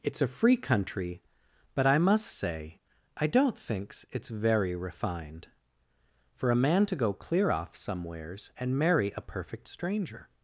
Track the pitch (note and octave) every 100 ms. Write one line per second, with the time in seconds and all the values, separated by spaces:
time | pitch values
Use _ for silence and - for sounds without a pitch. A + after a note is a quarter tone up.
0 | D3 - C3 - A#3 B3+ - A2 F#2+ G2+
1 | F2+ F2 _ _ _ _ _ - C3+ D3
2 | F3 G#3 - - F#2 D#2+ D#2 - _ _
3 | _ - D#3 A#3+ C#4 - - G2 G2+ -
4 | - A#2+ - A2 A2 A2 F#2 F2 F2 -
5 | G2+ E2+ D#2 E2 - _ _ _ _ _
6 | _ _ _ _ B2 A#2+ C3+ F3+ G#3 E3+
7 | A2 - - F3 G3 E2 E2+ - - F#2
8 | E2+ E2 D#2+ G2 - - B2+ C3+ D#3+ E3
9 | G2+ - - - - A2 - - F3 G#3+
10 | D3 A2+ - _